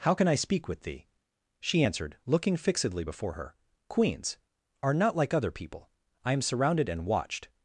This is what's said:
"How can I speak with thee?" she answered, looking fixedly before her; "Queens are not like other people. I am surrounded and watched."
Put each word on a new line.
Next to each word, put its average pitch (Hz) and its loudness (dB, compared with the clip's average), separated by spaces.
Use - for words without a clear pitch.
"How 175 4
can 185 4
I 147 6
speak - -2
with - -6
thee?" 69 -10
she 165 2
answered, 85 0
looking 170 2
fixedly 95 0
before 78 -6
her; 73 -12
"Queens 170 0
are 139 2
not 190 2
like 151 2
other 110 0
people. - -14
I 127 0
am 139 0
surrounded 139 0
and 85 -4
watched." - -2